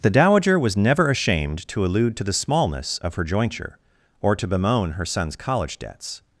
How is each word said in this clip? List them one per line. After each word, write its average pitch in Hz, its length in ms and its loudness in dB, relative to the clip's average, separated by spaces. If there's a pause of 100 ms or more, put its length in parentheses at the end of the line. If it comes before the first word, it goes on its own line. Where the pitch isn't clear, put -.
The 110 80 4
dowager 185 480 6
was 165 180 0
never 139 360 2
ashamed 78 560 -2
to 101 180 -2
allude 117 320 0
to - 60 -8
the 95 100 -4
smallness 98 680 -2
of 87 160 -6
her 90 80 -2
jointure 101 540 -4 (420)
or 104 160 2
to 104 120 -4
bemoan 95 460 0
her 85 120 -4
son's 80 300 -4
college 113 420 -4
debts. - 460 -14 (160)